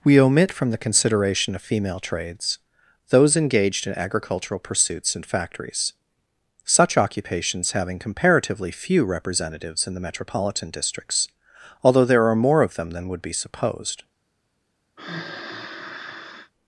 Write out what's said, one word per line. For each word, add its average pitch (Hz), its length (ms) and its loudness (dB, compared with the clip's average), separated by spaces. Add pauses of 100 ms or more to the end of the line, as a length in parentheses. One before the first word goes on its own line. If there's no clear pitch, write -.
We 143 160 8
omit 139 320 6
from 127 200 -2
the 110 80 -4
consideration 101 720 2
of 90 80 -8
female 98 380 -2
trades 85 580 -6 (520)
those 143 260 6
engaged 117 500 2
in 98 100 -6
agricultural 92 640 -6
pursuits - 580 -4
and 85 80 -10
factories, - 680 -6 (720)
such - 340 4
occupations 95 760 -2
having 90 260 -4
comparatively 110 720 0
few 180 320 0
representatives 85 840 -4
in 95 80 -8
the 92 60 -8
metropolitan 90 720 -6
districts, - 560 -4 (560)
although 127 220 8
there 120 220 6
are 113 80 2
more 135 260 4
of 107 140 0
them 85 160 -8
than 87 180 -8
would 90 120 -8
be 85 120 -8
supposed. - 680 -8 (2750)